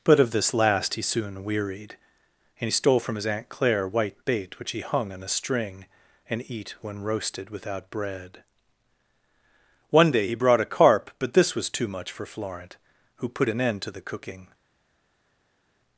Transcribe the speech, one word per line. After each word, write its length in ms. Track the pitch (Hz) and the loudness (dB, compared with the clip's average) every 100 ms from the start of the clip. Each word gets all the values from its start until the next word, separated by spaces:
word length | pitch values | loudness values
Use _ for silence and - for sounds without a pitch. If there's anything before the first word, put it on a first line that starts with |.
But 160 | - 147 | 6 6
of 120 | 120 | 6
this 220 | 110 - | 2 0
last 420 | 120 110 98 - | 2 4 4 -2
he 60 | - | -6
soon 420 | - 120 104 95 | -4 -4 -4 -8
wearied, 520 | 101 107 101 95 110 - _ _ _ _ _ _ | -4 -4 -4 -8 -14 -20 _ _ _ _ _ _
and 80 | |
he 60 | 113 | -4
stole 300 | - 147 127 | 2 4 2
from 160 | - 107 | 0 -4
his 100 | 104 | -4
Aunt 220 | 104 - | -6 -8
Claire 400 | - 127 104 95 | 0 2 2 0
white 280 | 110 107 - | 0 -2 -4
bait, 340 | - 117 92 - | -2 -2 -4 -12
which 120 | - | -10
he 100 | 113 | -8
hung 320 | - 143 104 | -2 -2 -2
on 120 | 92 | -8
a 40 | 95 | -6
string, 580 | - - 127 104 95 95 _ _ _ _ | -6 -2 -4 -4 -10 -20 _ _ _ _
and 180 | 117 - | -6 -6
eat 260 | 117 98 - | -10 -10 -12
when 200 | 107 101 | -12 -6
roasted 500 | 101 110 - - 98 | -4 -2 -4 -8 -10
without 400 | 104 107 98 95 | -10 -8 -8 -8
bread. 480 | 110 101 95 92 - _ _ _ _ _ _ _ _ _ _ _ _ _ _ _ | -6 -6 -8 -12 -20 _ _ _ _ _ _ _ _ _ _ _ _ _ _ _
One 200 | 151 165 | 6 6
day 160 | 123 98 | 4 0
he 60 | |
brought 260 | 113 123 117 | 2 4 4
a 60 | 107 | 2
carp, 440 | - 156 107 - _ | 6 8 8 0 _
but 140 | 123 | 2
this 220 | 185 170 | 4 4
was 140 | 117 95 | -2 -6
too 200 | - 110 | -4 -4
much 240 | 95 90 | -4 -10
for 140 | - 104 | -10 -12
Florent, 500 | - 101 90 90 - _ _ _ _ | -8 -10 -10 -14 -20 _ _ _ _
who 120 | 120 | -10
put 200 | - 127 | -2 -2
an 120 | 110 | 0
end 220 | 127 101 | -2 -2
to 80 | 104 | -8
the 120 | 95 | -10
cooking. 460 | - 107 - 95 92 _ _ _ _ _ _ _ _ _ _ _ _ _ _ | -10 -10 -10 -14 -18 _ _ _ _ _ _ _ _ _ _ _ _ _ _